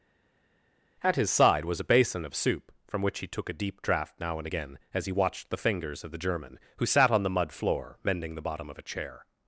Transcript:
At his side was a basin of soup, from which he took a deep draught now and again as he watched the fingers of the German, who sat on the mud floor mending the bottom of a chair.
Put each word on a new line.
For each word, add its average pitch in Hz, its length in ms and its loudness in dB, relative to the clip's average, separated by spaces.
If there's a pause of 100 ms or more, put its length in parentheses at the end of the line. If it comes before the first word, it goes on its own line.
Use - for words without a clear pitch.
(1000)
At 180 140 2
his 117 160 2
side 85 340 6
was 85 160 -2
a 98 40 -4
basin 120 420 4
of 73 80 -10
soup, - 380 -2 (160)
from 98 160 -2
which 98 160 0
he 95 80 -8
took - 220 -6
a 80 100 -10
deep 101 240 -4
draught 80 360 0
now 85 200 -2
and 78 80 -8
again 78 340 -6 (140)
as 95 140 -2
he 95 40 -4
watched 92 400 0
the 92 80 -4
fingers 80 460 -2
of 76 80 -10
the 80 60 -8
German, 80 420 -4 (160)
who 123 100 -2
sat 131 240 4
on 107 140 4
the 92 120 0
mud 87 160 2
floor 76 520 -2
mending 82 320 -2
the 80 120 -6
bottom 76 220 -6
of 71 80 -12
a - 40 -16
chair. 69 440 -10 (220)